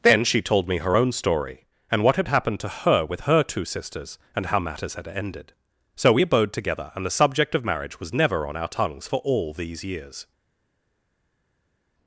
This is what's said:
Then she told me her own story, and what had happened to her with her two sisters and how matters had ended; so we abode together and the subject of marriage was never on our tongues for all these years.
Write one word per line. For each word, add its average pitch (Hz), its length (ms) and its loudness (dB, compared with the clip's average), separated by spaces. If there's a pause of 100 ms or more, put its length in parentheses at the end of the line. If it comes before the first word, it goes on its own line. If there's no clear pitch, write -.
Then 113 200 6
she 117 180 0
told 95 260 2
me 90 120 0
her 90 180 2
own 127 160 4
story, 73 540 -2 (260)
and 107 120 2
what 127 140 4
had 175 120 -2
happened 120 320 0
to 101 80 -6
her 98 360 2
with 87 160 -6
her 156 220 4
two - 220 -4
sisters - 520 -10 (180)
and 98 120 -2
how 104 120 2
matters 85 360 -6
had - 140 -10
ended; 95 420 -8 (460)
so 123 160 6
we 131 100 6
abode 120 320 2
together 78 420 -6
and 92 120 -6
the 90 100 -4
subject 147 380 2
of 135 100 -2
marriage 78 340 -4
was 85 140 -10
never 104 340 0
on 73 120 -6
our 82 100 -4
tongues 78 400 -4
for 131 120 -2
all 101 340 0
these 85 320 -6
years. 78 400 -10 (1800)